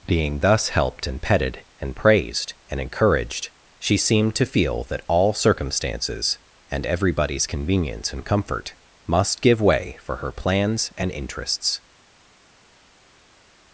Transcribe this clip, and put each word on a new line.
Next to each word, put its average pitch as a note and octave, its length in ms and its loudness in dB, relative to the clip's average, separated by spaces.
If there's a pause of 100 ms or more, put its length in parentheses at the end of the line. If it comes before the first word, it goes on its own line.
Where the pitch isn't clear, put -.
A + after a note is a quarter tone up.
Being D2+ 320 0
thus G2+ 300 2
helped - 380 -2
and C2 140 -6
petted C#2 400 0 (180)
and C2+ 160 -6
praised G2+ 580 2 (160)
and C#2 100 -4
encouraged C2+ 720 0 (300)
she - 180 0
seemed A2 380 2
to C3+ 100 2
feel B1+ 400 -2
that - 220 -6
all F#2 260 4
circumstances - 1040 0 (320)
and C#2 160 -4
everybody's D#2+ 640 0
convenience D2 640 -2
and C2 140 -10
comfort - 500 -2 (320)
must F2 340 2
give A#2 200 6
way F2+ 420 2
for B1 140 -6
her - 160 -8
plans G2+ 640 0
and F#2 160 -2
interests. - 680 -6 (1900)